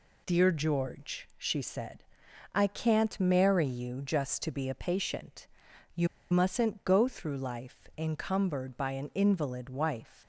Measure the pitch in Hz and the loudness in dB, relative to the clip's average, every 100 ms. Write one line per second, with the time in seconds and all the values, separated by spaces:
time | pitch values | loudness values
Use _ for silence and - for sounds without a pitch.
0 | _ _ - 175 185 160 156 143 131 147 | _ _ -2 4 4 4 0 0 -2 -6
1 | - - - - - 147 - - 113 - | -10 -12 -12 -10 -4 -4 -4 -6 -8 -10
2 | - - - - - - 202 - 240 220 | -20 -20 -20 -20 -6 0 0 2 2 4
3 | 220 - 185 180 196 190 143 123 123 127 | 2 2 4 6 6 4 2 -2 -4 -6
4 | 139 156 135 - - 139 131 131 - 190 | -2 -2 -2 -4 -4 -4 -4 -4 -2 -2
5 | - - - - - - - - _ - | -2 -6 -10 -20 -20 -20 -20 -20 _ -2
6 | 170 _ _ 175 185 - 226 - - 190 | -2 _ _ 2 2 2 0 0 2 4
7 | 254 - 156 139 131 120 131 - - - | 4 -2 -6 -4 -4 -6 -10 -18 -18 -6
8 | 160 156 - 190 196 143 131 - 135 135 | -4 -4 -2 0 0 -2 -6 -6 -4 -4
9 | 143 - 202 180 143 123 123 131 156 117 | -6 2 2 2 0 -4 -8 -2 -2 -2
10 | - - | -8 -20